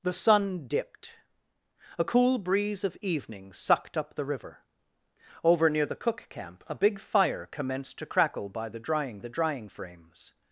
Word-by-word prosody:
The 180 0 -1
sun 195 -4 +8
dipped. 120 - -4 0.8
A - - +3
cool 250 +5 +3
breeze 205 +2 0
of 195 - -3
evening 115 - -6
sucked - - +3
up 150 -1 -5
the 145 - -4
river. 140 -3 -8 0.8
Over 165 -1 +5
near 150 -1 +1
the - - -7
cook 230 -1 -4
camp 90 -1 -13
a - - -6
big 205 0 +1
fire 195 -1 +1
commenced 135 -2 -4
to - - -6
crackle 100 - 0
by 110 +3 -7
the 115 +1 -10
drying 135 -5 -4
the 120 - -11
drying 145 -6 -3
frames. 85 -3 -9
155 Hz, 165 wpm, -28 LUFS, -, 0.8 s, sun